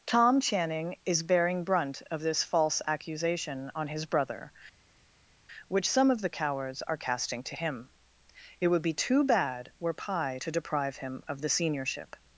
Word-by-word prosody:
Tom 235 +3 +7
Channing 170 -6 -1
is 175 -3 +3
bearing 175 +1 +3
brunt 165 -7 0
of 160 -2 -4
this 160 -1 +2
false 155 -3 +2
accusation 155 -3 -2
on 155 -2 -3
his 155 +1 -4
brother, 150 -4 -2 1.1
which 190 0 +1
some 265 0 +6
of 235 -4 -1
the 185 - 0
cowards 140 -4 -3
are 160 - -2
casting 125 -2 -2
to - - -8
him. 130 -7 -5 0.7
It 175 - +4
would 175 -1 +3
be 165 -1 +1
too 260 - +3
bad 180 - +1
were 170 -1 -1
Pye 160 -9 -3
to 165 - -4
deprive 150 -4 -2
him 130 -1 -8
of 145 -1 -6
the 150 - -2
seniorship!" 150 -6 0
160 Hz, 165 wpm, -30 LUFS, 140-175 Hz, 1.1 s, Tom